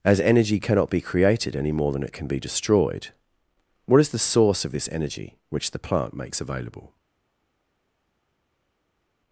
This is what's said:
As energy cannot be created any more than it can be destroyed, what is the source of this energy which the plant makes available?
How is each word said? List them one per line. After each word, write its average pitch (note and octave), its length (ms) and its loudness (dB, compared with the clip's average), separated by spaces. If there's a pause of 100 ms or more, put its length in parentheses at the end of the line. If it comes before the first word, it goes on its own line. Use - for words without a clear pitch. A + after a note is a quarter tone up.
As G2 160 4
energy G#2+ 400 4
cannot G2+ 300 2
be F2+ 100 0
created F#2+ 560 0
any D2 160 0
more D2 200 0
than C#2 100 -4
it C2 100 -6
can - 140 -10
be C#2 140 -4
destroyed, - 680 0 (760)
what C3 160 6
is D3+ 80 0
the - 80 -6
source G#2+ 480 2
of C#2 60 -8
this C#2 200 -6
energy D2 460 -8 (140)
which D2+ 200 -4
the - 80 -10
plant B1+ 360 -4
makes C2+ 260 -8
available? B1+ 520 -10 (2500)